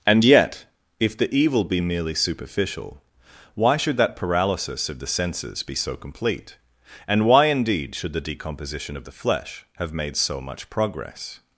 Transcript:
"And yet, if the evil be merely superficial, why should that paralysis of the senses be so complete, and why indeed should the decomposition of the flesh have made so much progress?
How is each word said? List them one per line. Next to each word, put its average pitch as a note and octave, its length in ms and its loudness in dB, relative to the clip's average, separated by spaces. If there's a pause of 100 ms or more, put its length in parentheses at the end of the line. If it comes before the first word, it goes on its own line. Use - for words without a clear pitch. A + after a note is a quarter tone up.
"And A2 200 6
yet, B2 400 6 (340)
if A2 180 0
the - 160 0
evil C3+ 300 2
be F2+ 160 0
merely E2+ 360 -2
superficial, - 880 -6 (520)
why A#2+ 220 2
should D3 220 -2
that A#2 180 2
paralysis F2 720 0
of C#2 100 -8
the C2+ 80 -10
senses E2+ 560 -4
be C#2 120 -8
so C2 220 -4
complete, - 600 -6 (500)
and G#2+ 200 2
why C3+ 200 8
indeed A2 480 0
should D#2 200 -6
the D#2+ 80 -2
decomposition C#2+ 760 -8
of B1+ 100 -10
the - 60 -16
flesh - 540 -4 (120)
have E2 160 -6
made D2 240 -4
so C#2 240 -4
much C2 280 -12
progress? - 720 -6 (160)